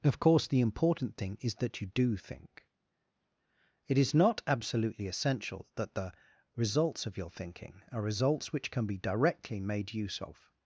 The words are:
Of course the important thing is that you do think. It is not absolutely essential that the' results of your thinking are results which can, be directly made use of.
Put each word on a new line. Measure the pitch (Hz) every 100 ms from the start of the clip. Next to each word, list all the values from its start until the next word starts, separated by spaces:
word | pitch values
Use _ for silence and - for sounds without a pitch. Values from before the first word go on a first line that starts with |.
Of | 147 -
course | 160 165 -
the | 131
important | 117 - 165 165 120
thing | - 95 107
is | 120
that | - 123 -
you | 95
do | - 127 101
think. | - 65 - - _ _ _ _ _ _ _ _ _ _ _ _ -
It | 135
is | 131
not | 151 202 214 -
absolutely | 131 - 117 110 - 98
essential | - 139 127 - 98 -
that | - 104
the' | - 92 - _ _ _
results | - 113 117 160 -
of | 107 95
your | 85
thinking | - 87 - - 92 -
are | 120
results | 107 104 131 151 -
which | 147 -
can, | 127
be | 104 95
directly | 95 101 156 - - 107
made | 98 104 101
use | 110 101 -
of. | - - _ _